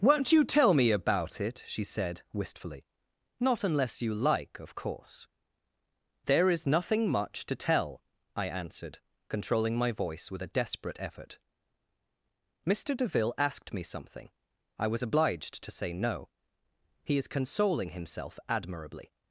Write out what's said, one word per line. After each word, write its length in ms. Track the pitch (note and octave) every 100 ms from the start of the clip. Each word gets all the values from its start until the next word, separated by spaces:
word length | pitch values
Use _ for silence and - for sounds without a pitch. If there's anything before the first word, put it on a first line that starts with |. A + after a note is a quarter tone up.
"Won't 300 | A#3 D4 C#4
you 120 | D#4+
tell 300 | C4 D4 A#3+
me 160 | D3+ A#2+
about 500 | G#2 - G2 E2 -
it?" 240 | G2+ - -
she 160 | -
said, 400 | G#2 - F2+ F2 _
wistfully. 520 | G#2 F#2+ - F2 C#2 _ _ _ _ _ _
"Not 240 | B3+ A#3+
unless 380 | F#3+ D3 C3 -
you 140 | A2+
like, 440 | G#2+ C3+ A2 C#2+ -
of 140 | D#2+
course." 540 | - G#2+ D2+ - - - _ _ _ _ _ _ _ _ _
"There 240 | - C#3+ F#3
is 160 | E3+
nothing 420 | C#3 D#3 - A3 A3
much 380 | A2+ G#2 -
to 100 | -
tell," 460 | C3+ - D#3 D#2 C2 _ _ _
I 120 | - F#2+
answered, 500 | F2+ E2+ - D#2+ - _ _ _
controlling 480 | G#2+ - A2+ A2+ A#2
my 140 | B2
voice 400 | G#2+ F2+ D#2+ -
with 100 | F#2+
a 140 | F2+
desperate 440 | B2+ A#2+ - F2 -
effort. 380 | F#2 - - - _ _ _ _ _ _ _ _ _ _ _ _
"Mister 300 | - G3+ -
Deville 400 | C4 A#3+ B2 A2 -
asked 380 | C#3+ - -
me 80 | G2+
something. 480 | E2+ F2 - - - _ _ _ _ -
I 80 | A2
was 160 | A2+
obliged 600 | A#2 D3 D3+ F2 - -
to 80 | -
say 220 | - F#2
no. 360 | F2 A#2 E2+ - _ _ _ _ _ _ _
He 140 | - C#3+
is 100 | C3
consoling 640 | C#3+ C3 - G#3 D3 F2+
himself 500 | F2+ E2+ - C#2+ - -
admirably." 640 | A2+ F2+ E2+ D2+ D#2+ - _ _